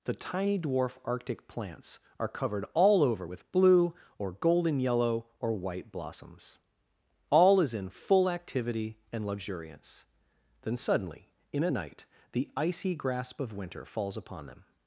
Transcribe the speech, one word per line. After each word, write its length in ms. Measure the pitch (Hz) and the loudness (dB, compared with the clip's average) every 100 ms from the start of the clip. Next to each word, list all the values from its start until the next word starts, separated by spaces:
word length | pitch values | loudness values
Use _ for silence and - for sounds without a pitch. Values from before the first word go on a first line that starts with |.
The 80 | - | -4
tiny 440 | - - 185 196 202 | -6 -6 -2 0 0
dwarf 400 | 156 131 127 - | 0 0 0 -4
Arctic 420 | - 123 - 117 - | -4 -4 -4 -8 -8
plants 520 | - 98 76 - - _ _ | -8 -8 -10 -14 -16 _ _
are 80 | 113 | -6
covered 380 | - 127 101 98 | -2 -4 -2 -2
all 300 | 160 196 202 | 4 6 6
over 240 | 139 101 | 4 0
with 260 | 87 90 _ | -6 -10 _
blue 440 | 180 185 180 170 - - _ | 4 6 6 4 -4 -20 _
or 140 | 98 | -6
golden 480 | 90 165 175 165 143 | 0 2 4 2 0
yellow 480 | 127 120 120 117 - _ | 2 2 2 0 -6 _
or 140 | 117 | -4
white 360 | 107 90 90 - | -2 -4 -6 -8
blossoms. 680 | 92 78 - 82 85 - - _ _ _ _ _ _ _ | -8 -8 -10 -16 -18 -20 -20 _ _ _ _ _ _ _
All 320 | 151 185 196 | 6 8 6
is 120 | 143 | 4
in 160 | 110 95 | 0 -6
full 400 | - - 190 185 | -10 2 4 4
activity 680 | 175 - 131 117 113 110 - _ | -2 -4 -4 -2 -4 -6 -10 _
and 140 | 113 104 | -6 -4
luxuriance. 760 | 101 101 90 80 76 - - _ _ _ _ _ _ | -4 -6 -8 -10 -14 -16 -18 _ _ _ _ _ _
Then 140 | - 120 | -6 -4
suddenly, 560 | - 156 92 - _ _ _ | 0 0 0 -10 _ _ _
in 100 | 143 | -2
a 80 | 175 | 0
night, 360 | 120 76 - - _ _ | -2 -4 -12 -20 _ _
the 180 | 120 139 - | -4 -4 -2
icy 380 | 165 175 185 | -2 -2 -4
grasp 440 | 165 131 127 123 - | -4 -4 -4 -6 -8
of 140 | 123 | -8
winter 320 | 101 92 - | -6 -10 -10
falls 320 | 67 - 101 104 | -10 -6 -4 -6
upon 300 | - 87 69 | -10 -12 -12
them. 180 | - _ _ | -18 _ _